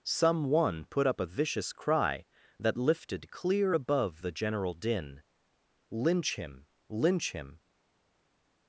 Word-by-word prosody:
Some 165 -2 +3
one 130 - +2
put 140 0 0
up 130 - +2
a - - 0
vicious 120 - -2
cry - - +1 0.3
that 110 +2 +1
lifted 160 +6 -1
clear 190 0 +2
above 130 - 0
the 90 -1 -4
general 100 0 -2
din. 85 -7 -4 0.7
"Lynch 160 +8 +1
him! 70 -3 -11 0.2
Lynch 165 +11 +1
him!" 70 -1 -11
115 Hz, 125 wpm, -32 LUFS, -, 0.7 s, Some